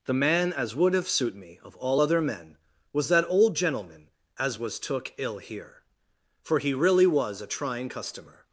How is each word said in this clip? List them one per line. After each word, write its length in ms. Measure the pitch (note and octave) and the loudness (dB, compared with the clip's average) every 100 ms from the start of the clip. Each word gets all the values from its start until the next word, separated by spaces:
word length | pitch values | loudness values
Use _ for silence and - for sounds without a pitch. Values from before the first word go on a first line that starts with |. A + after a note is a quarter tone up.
The 80 | - | -2
man 380 | C3 C#3+ E3+ F3+ | 0 2 2 0
as 240 | D3+ A#2 | -2 -4
would 180 | A#2 F#3 | 2 2
have 140 | F#3 - | 2 0
suit 280 | - A#2+ | -2 -2
me 240 | G2 E2+ E2+ | -4 -18 -18
of 120 | G#2 | -20
all 260 | - B2+ C3+ | -8 0 2
other 220 | D3+ E3 | 4 2
men 360 | D3+ G2 D#2+ - _ _ _ | 0 -4 -12 -20 _ _ _
was 160 | D3 C#3+ | -4 4
that 180 | E3+ E3+ | 2 4
old 280 | F#3 A3 E3+ | 4 4 4
gentleman 520 | F3 B2+ F2+ D#2+ - _ _ - | 0 -2 -8 -16 -20 _ _ -4
as 200 | C3+ G#2+ | -4 -2
was 200 | A#2 - | -6 -6
took 340 | - C3 - - | -4 -6 -6 -6
ill 220 | B2+ G#2 | -6 -6
here, 440 | - G#2+ D#2+ - _ _ _ _ _ _ | -10 -12 -12 -20 _ _ _ _ _ _
for 160 | - D3+ | -2 0
he 140 | C#3+ | 0
really 340 | C3 F3 F#3 F3+ | 2 4 6 6
was 340 | D3 A2+ G2 | 4 0 -6
a 60 | G#2 | -8
trying 420 | - C#3 A#2+ B2+ | -6 -6 -6 -6
customer. 560 | A#2+ - - D#2 - _ | -8 -10 -12 -18 -20 _